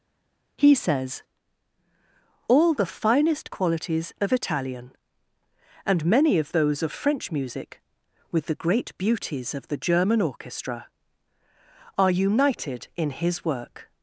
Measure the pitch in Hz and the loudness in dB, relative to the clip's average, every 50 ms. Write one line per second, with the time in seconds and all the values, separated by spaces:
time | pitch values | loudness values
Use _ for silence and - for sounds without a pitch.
0 | _ _ _ _ _ _ _ _ _ _ _ - - 285 285 - - 180 147 131 | _ _ _ _ _ _ _ _ _ _ _ 4 6 6 6 6 2 0 0 0
1 | 131 131 - - - _ _ _ _ _ _ _ _ _ _ _ _ _ _ _ | -2 -6 -8 -14 -16 _ _ _ _ _ _ _ _ _ _ _ _ _ _ _
2 | _ _ _ _ _ _ _ _ _ - 247 285 339 339 302 - 196 - - - | _ _ _ _ _ _ _ _ _ 4 4 4 6 4 2 0 -2 -4 -4 -2
3 | - 214 240 277 302 330 311 - - - - - 190 170 165 160 - - 160 160 | 0 2 2 4 2 2 0 -2 -6 -14 -6 -4 -2 -2 -2 -2 -2 -2 -2 -4
4 | 165 - - _ 202 185 254 247 - - 175 139 131 131 127 123 123 127 _ _ | -4 -6 -6 _ -2 -2 0 -2 -2 -4 -4 -4 -4 -6 -8 -10 -12 -16 _ _
5 | _ _ _ _ _ _ _ _ _ _ _ _ _ _ _ - _ - 190 165 | _ _ _ _ _ _ _ _ _ _ _ _ _ _ _ -8 _ 0 0 2
6 | 147 165 208 262 302 320 214 160 147 - - 165 151 151 147 - 165 151 - - | 2 2 4 4 4 4 4 2 0 0 0 0 2 2 0 -2 -4 -6 -6 -2
7 | - 285 302 240 - - 165 143 135 123 - 135 - _ - _ _ _ _ _ | -2 -2 -2 -2 -4 -6 -4 -4 -4 -4 -6 -8 -10 _ -16 _ _ _ _ _
8 | _ _ _ _ _ _ - 165 - - 151 _ - 165 196 247 - - - _ | _ _ _ _ _ _ -2 -2 -2 -2 -6 _ 0 0 0 0 -2 -6 -10 _
9 | 180 214 233 - - - 156 131 123 - - 139 - _ 151 131 - 175 170 175 | 0 0 0 0 -2 -6 -6 -6 -6 -6 -8 -8 -6 _ -6 -4 0 0 2 2
10 | 185 202 226 226 190 143 120 _ - 123 - - - - 120 117 - _ _ _ | 2 2 2 2 0 -2 -4 _ -14 -12 -12 -8 -6 -6 -6 -6 -10 _ _ _
11 | _ _ _ _ _ _ _ _ _ _ _ _ _ _ _ - - - _ - | _ _ _ _ _ _ _ _ _ _ _ _ _ _ _ -20 -20 -6 _ 2
12 | 190 185 180 180 190 196 208 233 277 285 247 - - 156 127 123 - _ _ - | 2 4 4 2 2 2 2 4 2 2 0 -2 -6 -8 -8 -8 -10 _ _ -2
13 | 160 147 131 - 170 175 170 - _ 170 139 123 123 - _ - - _ _ _ | -2 -2 -2 -2 -2 -2 -2 -2 _ -2 -2 -2 -6 -12 _ -20 -20 _ _ _